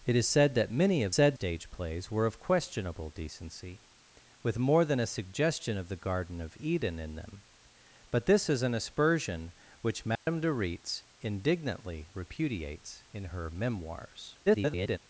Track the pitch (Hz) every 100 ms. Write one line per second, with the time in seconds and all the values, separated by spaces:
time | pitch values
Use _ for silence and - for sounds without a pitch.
0 | - 120 113 147 143 120 104 120 196 175
1 | 101 117 147 135 92 82 - - 85 82
2 | - 110 110 - - 180 - - 92 82
3 | 78 80 78 - 82 - 92 92 - -
4 | - - - - - 95 127 160 156 131
5 | 113 - 95 98 160 - - 101 90 95
6 | 98 92 87 85 80 - 151 170 113 82
7 | 78 78 85 98 - - - - - -
8 | - 123 - 202 - 131 123 117 - -
9 | 151 165 - 85 82 - - - 117 -
10 | 110 113 - 165 160 131 92 85 - -
11 | - - 113 101 104 175 147 85 92 82
12 | 76 95 90 - 156 101 73 76 - -
13 | - 107 92 90 82 85 120 107 80 82
14 | - - - - - 208 160 180 180 98